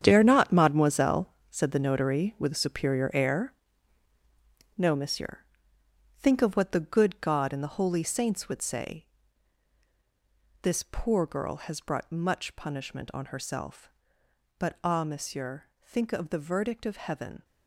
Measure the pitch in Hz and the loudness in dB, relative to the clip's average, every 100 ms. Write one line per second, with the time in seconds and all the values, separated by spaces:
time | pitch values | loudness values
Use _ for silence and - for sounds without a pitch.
0 | 202 208 220 269 - 180 156 147 147 - | 8 8 8 6 6 6 6 6 2 2
1 | 139 - 180 _ _ - 147 143 139 135 | 2 0 -4 _ _ -4 -2 0 0 0
2 | 135 139 196 - 143 - 143 - 139 131 | 0 0 -2 -2 -4 -2 -4 -2 -2 0
3 | 135 139 135 147 254 _ _ _ _ _ | 0 0 0 0 -4 _ _ _ _ _
4 | _ _ _ _ _ _ _ - 180 143 | _ _ _ _ _ _ _ 0 2 2
5 | 151 - - - _ _ _ _ _ _ | -2 -6 -8 -12 _ _ _ _ _ _
6 | _ _ 277 262 220 196 190 175 156 226 | _ _ 2 4 2 2 0 -2 0 2
7 | 214 - 165 147 135 139 147 - 185 175 | 2 2 -2 0 0 -4 -6 -2 -2 0
8 | 165 - 240 196 - 131 - 120 - 160 | -2 -2 -2 -4 -6 -8 -6 -6 -8 -12
9 | _ _ _ _ _ _ _ _ _ _ | _ _ _ _ _ _ _ _ _ _
10 | _ _ _ _ _ _ 185 165 - - | _ _ _ _ _ _ -2 -2 -4 -4
11 | 240 214 165 139 - 147 - 156 - 143 | 0 0 0 -4 -6 -6 -8 -10 -4 -6
12 | - 165 175 - - - 151 139 135 135 | -4 -4 -2 -2 -6 -10 -8 -8 -8 -12
13 | 131 131 135 135 - 131 69 - - _ | -10 -10 -8 -10 -8 -8 -8 -14 -20 _
14 | _ _ _ _ _ _ 170 - 175 165 | _ _ _ _ _ _ -6 -4 -2 -2
15 | 156 143 - 139 127 135 _ _ _ 240 | -2 -6 -8 -8 -8 -10 _ _ _ -4
16 | 233 196 165 170 147 196 208 226 214 202 | -2 -4 -4 -6 -2 -2 -2 -4 -8 -8
17 | - 156 - - _ _ | -8 -8 -8 -14 _ _